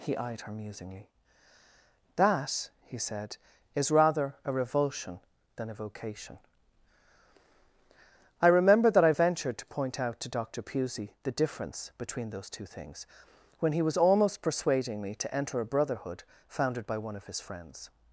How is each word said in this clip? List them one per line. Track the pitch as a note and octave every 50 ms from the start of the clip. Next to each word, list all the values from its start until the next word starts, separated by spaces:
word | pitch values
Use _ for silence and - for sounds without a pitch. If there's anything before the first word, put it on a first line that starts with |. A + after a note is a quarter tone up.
He | - - -
eyed | - A#2+ B2 A#2 -
her | - -
musingly. | G#2+ G#2+ G#2+ G#2+ G2+ - F#2 F#2 F#2 F#2+ G2+ _ _ _ _ _ _ _ _ _ _ _ _ _ _ _ _ _ _ _ _ _ _
"That," | - F#3 G#3+ G3 C#3+ C3+ - - - - - _ _ _
he | _ -
said, | A2+ - - A2 G#2 G#2 G#2+ - _ _ _ _ _ _ _ _
"is | D3 C#3 -
rather | D3+ D#3 D#3 D#3 D#3 D#3 C#3+ C#3 C3+ _ _
a | C#3+
revulsion | C3 C3 B2+ A#2 - C#3+ D3 C#3 - - - - F2+ - _ _ _ _ _ _ _
than | - A2+ A2
a | G#2+
vocation. | G#2+ G#2+ G#2 _ - - A2 G#2+ - - - - - _ _ _ _ _ _ _ _ _ _ _ _ _ _ _ _ _ _ _ _ _ _ _ _ _ _ _ _ _ _ _ _ - _ _ _ _ _ _ _
I | -
remember | F3 F3 F3+ F#3 G3 G3+ A3+ A3+ A#3
that | F#3+ G3 E3
I | D#3+
ventured | D3+ - E3+ F3 F3 - - C#3 A#2
to | - -
point | _ - D3 C#3 C3 - -
out | B2+ A#2+ A2+ _
to | - B2
Doctor | - A#2+ A2+ - - A#2+
Pusey | G#2+ - - C#3 B2+ B2+ - - G#2 G2+ _ _ _
the | C3+ B2
difference | - D#3 D3+ - - G2+ C#2+ - - - - _
between | - A#2+ - - C3+ A#2 A2
those | G#2+ G2 G2 -
two | - - G2+
things, | - - G2+ D2+ D2+ - - - _ - - - _ _ _ _ _ _ _
when | E3+ D#3 D3
he | E3
was | D#3+ D#3+ D3+
almost | F3 E3+ F3+ G3 G#3 G#3 G3 - -
persuading | - E3 C#3+ - - D3+ C3+ C3 B2 C3 G#2+ G#2
me | G2+ G2 G#2+
to | _ - - -
enter | C#3 C#3+ - - B2
a | A2+
Brotherhood | G#2+ - C#3 D3 C#3+ B2 - - F2+ F2 - - _ _ _ _
founded | _ - - C#3 B2+ A#2+ A#2+ G#2
by | - A2
one | A2 G#2+ A2 G#2
of | G2+ -
his | - F#2+ -
friends. | - - G2 F2 E2+ D2+ - - - - _ _ _ _